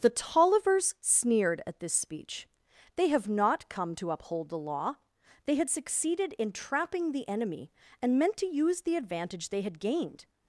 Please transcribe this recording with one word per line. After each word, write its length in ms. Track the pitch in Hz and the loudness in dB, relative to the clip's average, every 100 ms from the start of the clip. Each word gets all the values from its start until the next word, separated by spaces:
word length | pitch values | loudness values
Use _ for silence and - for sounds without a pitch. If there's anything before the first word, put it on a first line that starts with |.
The 80 | 233 | 2
Tollivers 840 | - - 320 359 415 392 381 - - | 0 0 4 6 6 4 2 0 -2
sneered 640 | - - 240 226 185 165 - | 2 2 4 4 2 0 -6
at 120 | - | -10
this 140 | 170 | -4
speech. 540 | - - 156 - - - _ _ _ - | -2 -2 -10 -10 -12 -14 _ _ _ -10
They 140 | - 349 | 0 2
have 200 | 285 196 | 2 2
not 400 | 208 208 311 - | 2 4 2 -4
come 240 | - 175 | -6 -4
to 140 | 170 175 | -4 -4
uphold 400 | 156 - 170 156 | -4 -4 -6 -4
the 80 | 165 | -6
law; 380 | 151 143 180 294 _ _ _ - | -4 -2 -4 -6 _ _ _ -8
they 100 | - | 0
had 140 | 285 311 | 2 2
succeeded 680 | - - - 320 349 381 - | -2 -4 -4 -2 -2 -2 -2
in 160 | 214 | -4
trapping 580 | - - 277 339 359 339 | -4 -4 -2 -2 -2 -2
the 160 | 277 - | -2 -4
enemy, 440 | 208 226 151 139 _ - - | -4 -2 -6 -12 _ -20 -4
and 160 | 247 254 | 2 4
meant 200 | 339 440 | 2 0
to 80 | 381 | -4
use 360 | 285 320 359 | 0 0 0
the 140 | - 330 | -2 -2
advantage 540 | 214 170 175 175 - | -2 -6 -6 -8 -6
they 120 | 202 | -4
had 180 | 202 160 | -4 -4
gained. 460 | 196 330 175 135 - _ | -2 -2 -4 -8 -20 _